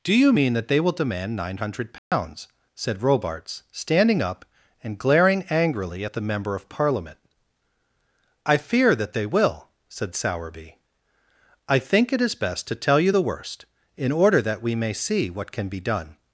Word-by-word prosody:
"Do 185 +4 +3
you 270 +2 +7
mean 135 - +4
that 115 0 -3
they 140 +1 +4
will 175 +1 +1
demand 115 - -3
nine 95 -1 -6
hundred 110 +3 -6
pounds?" - - -5 0.3
said 95 - -5
Robarts, 110 -12 -1
standing 200 +5 +3
up 90 - -5 0.4
and 105 -2 -8
glaring 180 - +5
angrily 105 - -1
at 105 - -6
the 115 - -5
member 105 -1 -3
of 100 0 -10
Parliament. 130 - -2 1.3
"I 150 -1 +4
fear 235 +8 +4
that 105 -1 -6
they 110 - -1
will," 105 - +1 0.2
said - - -8
Sowerby. 80 -2 -5 0.9
"I 135 -1 +4
think 225 - +2
it 260 - +1
is 240 -3 +1
best 90 - -4
to 115 - -4
tell 140 +5 +3
you 190 +3 +4
the 195 -1 +4
worst, - - -7 0.3
in 130 0 -2
order 185 +7 +5
that 110 0 -4
we 115 -1 -1
may 115 -2 -2
see 205 - -1
what 100 +6 -9
can 105 -6 -5
be 95 0 -8
done." 90 -6 -4
115 Hz, 180 wpm, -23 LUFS, 100-165 Hz, 1.3 s, you